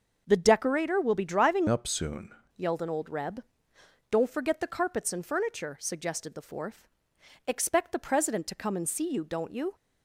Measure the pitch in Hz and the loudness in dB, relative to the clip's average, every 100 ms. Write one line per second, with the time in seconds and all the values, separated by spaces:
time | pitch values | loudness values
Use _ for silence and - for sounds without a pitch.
0 | _ _ - 196 214 214 - 285 320 381 | _ _ 2 6 8 6 6 0 2 0
1 | 262 196 175 180 254 381 320 147 - - | 2 0 0 4 4 4 2 2 0 -4
2 | 78 73 - - _ - 175 165 165 156 | -4 -6 -12 -20 _ -6 -4 -2 -4 -4
3 | 151 156 143 214 - _ _ _ - _ | -4 -6 -6 -8 -16 _ _ _ -20 _
4 | _ 214 247 302 277 311 339 - 359 233 | _ 2 2 0 -2 -2 -4 -2 -2 -2
5 | - 180 175 320 453 - 151 143 - 165 | -4 -6 -4 -2 -2 -4 -10 -8 -8 -6
6 | 170 156 156 151 - 143 156 - _ _ | -6 -6 -10 -14 -10 -8 -8 -10 _ _
7 | _ _ - - - 247 - 339 - 320 | _ _ -20 -10 -8 -4 2 0 0 -8
8 | - 269 302 214 156 - 214 190 165 - | 0 0 2 -2 -4 -6 -2 -2 -2 -4
9 | 330 240 156 165 165 233 339 - _ _ | -2 -2 -2 -4 -4 -4 -6 -8 _ _